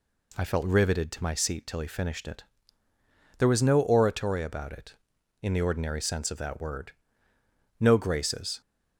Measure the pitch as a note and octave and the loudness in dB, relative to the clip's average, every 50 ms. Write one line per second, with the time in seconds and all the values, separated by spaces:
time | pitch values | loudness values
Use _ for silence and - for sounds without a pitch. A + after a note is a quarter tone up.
0 | _ _ _ _ _ _ - - F#2+ - - F2 C#2+ F#2 F#2 G2+ G2+ F#2+ F2+ F2 | _ _ _ _ _ _ -6 -6 -4 -2 -2 -2 0 4 4 4 6 4 2 0
1 | D#2+ D#2 - - F2 E2+ D#2+ - - - F2 D#2 _ - - E2 D#2 D2+ - - | -2 -4 -6 -6 -4 -4 -2 -2 -2 -2 -4 -6 _ -8 -6 -6 -6 -6 -6 -4
2 | F#2 E2+ D#2 - - D#2 D#2 - - _ _ _ _ _ _ _ _ _ _ _ | -4 -4 -4 -6 -10 -12 -14 -14 -18 _ _ _ _ _ _ _ _ _ _ _
3 | _ _ _ _ _ _ _ _ B2+ B2 B2 A2+ C3 C3+ C#3 D3 C3+ - A#2 A#2 | _ _ _ _ _ _ _ _ 2 2 4 4 4 4 4 4 4 4 4 6
4 | A2 G#2+ - - - G#2 F#2+ F2+ E2 D#2+ - D2+ C#2+ D2 D2+ - - - - _ | 6 4 2 -2 -4 -2 -2 -2 -4 -6 -8 -10 -10 -10 -14 -14 -16 -20 -20 _
5 | _ _ _ _ _ _ _ _ - G2+ F#2 F2+ F2 F2 E2+ D#2+ D#2+ D#2 D2+ D2+ | _ _ _ _ _ _ _ _ -4 0 0 2 2 0 0 -2 -2 -4 -4 -4
6 | - - E2+ D#2 D2+ - D2+ - D2+ C#2+ C2+ - D#2+ D#2 C#2+ C2+ - - _ _ | -4 -4 -6 -4 -6 -8 -8 -6 -8 -8 -8 -8 -8 -8 -8 -8 -10 -14 _ _
7 | _ _ _ _ _ _ _ _ _ _ _ _ _ _ _ _ A2+ A#2 A#2 G#2+ | _ _ _ _ _ _ _ _ _ _ _ _ _ _ _ _ 6 6 6 6
8 | - F#2+ E2+ D2+ D2 - - - - - - - _ _ _ _ _ _ _ | 4 -2 -2 -2 -2 -4 -6 -6 -8 -10 -10 -12 _ _ _ _ _ _ _